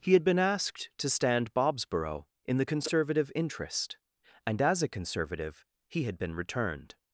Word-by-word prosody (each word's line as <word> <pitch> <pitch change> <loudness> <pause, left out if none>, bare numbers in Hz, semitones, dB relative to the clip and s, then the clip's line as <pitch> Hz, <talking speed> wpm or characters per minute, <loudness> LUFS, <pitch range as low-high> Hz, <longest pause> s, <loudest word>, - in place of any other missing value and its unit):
He 185 - +3
had 185 -3 +9
been 180 +1 +5
asked 195 +1 +1
to 140 - -1
stand 120 -4 +3
Bobsborough 105 - 0 0.2
in 125 - +1
the 135 - +3
Conservative 155 0 +1
interest, 160 -1 -2 0.5
and 110 +3 +1
as 175 +5 +5
a 150 - +3
Conservative 85 - -5 0.2
he 165 - -1
had 105 -7 -4
been 85 -1 -4
returned. 90 - -4
135 Hz, 160 wpm, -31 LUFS, 100-155 Hz, 0.5 s, had